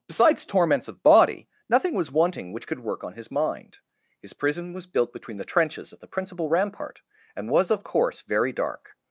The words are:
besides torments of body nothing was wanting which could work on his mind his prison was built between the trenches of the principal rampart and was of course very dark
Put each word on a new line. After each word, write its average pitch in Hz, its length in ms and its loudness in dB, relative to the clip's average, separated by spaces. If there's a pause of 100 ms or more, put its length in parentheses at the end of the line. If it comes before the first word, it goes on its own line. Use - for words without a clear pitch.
besides - 380 2
torments 165 420 2
of - 160 -14
body 165 440 6 (220)
nothing 269 260 2
was 170 160 -2
wanting 147 400 0
which 113 160 -8
could 139 120 -6
work 110 240 -6
on 95 100 -8
his 110 180 -12
mind 131 480 -4 (420)
his 98 120 -12
prison 170 400 -4
was 180 120 -10
built 120 280 0
between 113 240 -12
the 98 80 -8
trenches 160 460 -2
of - 80 -18
the - 80 -16
principal 175 420 -4
rampart 185 520 -2 (340)
and 107 140 -6
was 160 220 2
of 180 120 0
course 101 380 0
very 110 300 0
dark - 440 -6 (160)